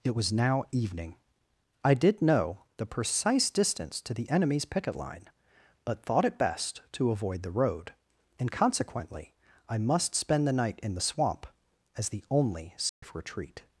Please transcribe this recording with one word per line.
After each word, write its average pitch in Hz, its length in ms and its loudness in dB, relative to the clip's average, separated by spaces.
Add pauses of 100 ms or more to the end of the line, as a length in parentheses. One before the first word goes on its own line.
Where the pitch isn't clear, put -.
It 123 120 0
was 107 180 0
now 127 380 2
evening; 87 440 -4 (680)
I 139 100 6
did 170 300 4
know 101 400 2 (140)
the 110 100 -4
precise - 640 0
distance - 500 -2
to - 140 -6
the 117 160 -4
enemy's 147 340 2
picket - 300 -4
line, - 340 -10 (560)
but 113 180 -4
thought 139 220 2
it - 140 -2
best - 420 -2 (120)
to 123 180 2
avoid 95 320 -2
the 92 80 -6
road, 92 420 -2 (460)
and 127 120 -2
consequently - 840 -2 (340)
I 110 80 0
must 131 380 0
spend 147 320 0
the 139 60 2
night 120 280 0
in 101 140 -4
the 90 60 -4
swamp, 123 440 -2 (500)
as - 140 -4
the 104 220 -8
only 98 460 0
safe - 360 -8
retreat. - 480 -10 (200)